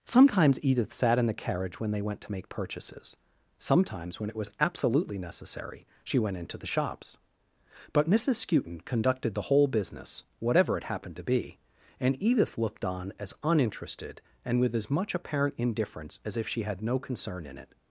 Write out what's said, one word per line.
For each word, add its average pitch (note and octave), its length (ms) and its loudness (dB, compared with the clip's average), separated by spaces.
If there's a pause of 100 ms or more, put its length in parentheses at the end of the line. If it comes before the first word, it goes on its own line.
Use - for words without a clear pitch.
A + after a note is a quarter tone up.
Sometimes F#3 580 6
Edith B2+ 300 2
sat A#2+ 260 4
in A#2+ 80 2
the G#2+ 60 0
carriage F#2 460 -4
when G#2+ 120 -2
they G#2 100 0
went G#2 200 -4
to - 100 -10
make F#2+ 180 -6
purchases; - 680 -6 (420)
sometimes, F#2+ 600 0
when G#2+ 120 -2
it - 40 -16
was G#2+ 240 -4
absolutely C3 600 0
necessary, - 640 -8 (180)
she - 140 0
went G#2 200 0
into F2 200 -8
the - 80 -12
shops. - 520 -4 (760)
But D3 140 4
Missus A3 360 2
Skewton E2+ 400 0
conducted A#2+ 520 0
the G2+ 80 -2
whole C#3+ 240 4
business, G#2+ 560 -4 (160)
whatever B2 360 2
it E2+ 100 -6
happened F#2+ 320 -6
to F2 120 -6
be; A2 300 -2 (400)
and C3+ 200 2
Edith G#3+ 380 2
looked A2+ 260 -2
on F#2 360 -4
as G#2 240 -6
uninterested B2 800 0 (200)
and B2 160 0
with B2 140 2
as A2+ 160 -2
much E3 240 0
apparent C#3+ 460 -2
indifference G#2+ 680 -2
as G2+ 100 -4
if A2+ 120 -2
she - 160 -4
had G2 180 -4
no A#2 160 0
concern G#2 480 -4
in C2+ 140 -12
it. C2+ 120 -18 (180)